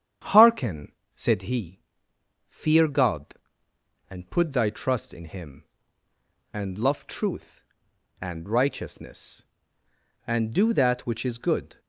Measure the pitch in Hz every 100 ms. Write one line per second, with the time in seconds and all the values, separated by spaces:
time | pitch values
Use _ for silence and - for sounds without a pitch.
0 | _ _ - 202 233 233 113 76 73 _
1 | _ - - 104 90 123 87 95 _ _
2 | _ _ _ _ _ - 156 156 160 143
3 | 123 78 73 - _ _ _ _ _ _
4 | _ 92 - - 165 127 107 - - 127
5 | - - 82 95 80 67 _ _ _ _
6 | _ _ _ _ _ 104 98 92 120 147
7 | - - 208 95 - - _ _ _ _
8 | _ _ 92 82 87 113 143 - 82 -
9 | 67 - - - _ _ _ _ _ _
10 | _ _ - 117 113 120 220 170 123 123
11 | - 113 127 120 175 127 76 -